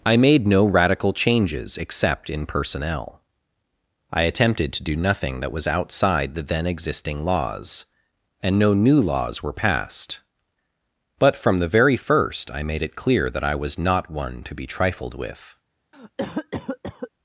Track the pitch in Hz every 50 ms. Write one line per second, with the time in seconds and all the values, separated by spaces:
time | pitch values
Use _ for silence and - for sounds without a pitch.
0 | _ 110 113 117 131 139 151 143 101 101 98 95 104 104 92 90 87 90 95 -
1 | - 98 92 - - 120 120 117 104 - 71 65 55 - - - 82 - - -
2 | - 87 69 - - - 78 78 76 - - 73 71 - - 71 71 80 82 67
3 | 55 - - _ _ _ _ _ _ _ _ _ _ _ _ _ _ _ _ _
4 | _ _ - 82 85 85 - - 120 113 110 - 82 69 - - - - 76 78
5 | 87 98 101 - - 69 65 64 67 65 57 80 80 - 76 87 90 - - -
6 | - 98 90 73 71 67 71 82 76 73 85 80 82 87 90 78 - 78 71 -
7 | - 76 73 73 76 87 92 85 65 53 52 50 53 - - - - _ _ _
8 | _ _ _ _ _ _ _ _ - 95 95 101 104 104 101 101 107 127 151 147
9 | 110 85 69 67 60 60 60 - - 73 71 - - 104 82 58 50 - - -
10 | - - - - _ _ _ _ _ _ _ _ _ _ _ _ _ _ _ _
11 | _ _ _ _ 135 139 131 - - 117 95 90 87 82 92 110 123 143 127 107
12 | - - 151 147 80 - - - - - 58 71 73 78 78 78 - - _ -
13 | - 131 127 101 69 62 60 67 69 71 73 71 73 71 - - 85 92 92 92
14 | - - 80 76 69 64 62 60 - - 73 71 67 - - - 92 92 90 -
15 | 64 62 - - 64 55 53 - - - _ _ _ _ _ _ _ _ _ 277
16 | 247 - _ - 220 - - - - _ - - - - 262 _ - - - _
17 | 247 - _ _